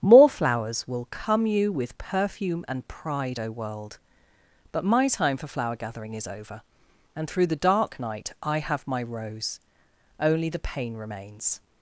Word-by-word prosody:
More 250 Hz, +9 st, +13 dB
flowers 115 Hz, -, 0 dB
will 120 Hz, -1 st, -4 dB
come 220 Hz, +1 st, +1 dB
you 205 Hz, -1 st, +2 dB
with 125 Hz, -7 st, -4 dB
perfume 190 Hz, -3 st, -2 dB
and 130 Hz, -1 st, -6 dB
pride, 140 Hz, -5 st, -4 dB
O 110 Hz, 0 st, -4 dB
world! 105 Hz, -2 st, -8 dB, 0.7 s
But -, -, -2 dB
my 245 Hz, +6 st, +5 dB
time 145 Hz, -, +2 dB
for 150 Hz, +3 st, -9 dB
flower 115 Hz, -1 st, -3 dB
gathering 110 Hz, 0 st, -9 dB
is 110 Hz, -1 st, -5 dB
over, 105 Hz, 0 st, -11 dB, 0.5 s
and 155 Hz, -1 st, -5 dB
through 180 Hz, -1 st, +3 dB
the 160 Hz, -, 0 dB
dark 190 Hz, +8 st, +3 dB
night 110 Hz, -4 st, -6 dB
I 150 Hz, 0 st, 0 dB
have 150 Hz, -2 st, -3 dB
my 130 Hz, -3 st, -2 dB
rose, 110 Hz, -2 st, -6 dB, 0.6 s
only 160 Hz, +2 st, +3 dB
the 170 Hz, +1 st, -5 dB
pain 125 Hz, -7 st, -6 dB
remains. 105 Hz, -1 st, -5 dB
130 Hz, 165 wpm, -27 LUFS, 115-175 Hz, 0.7 s, More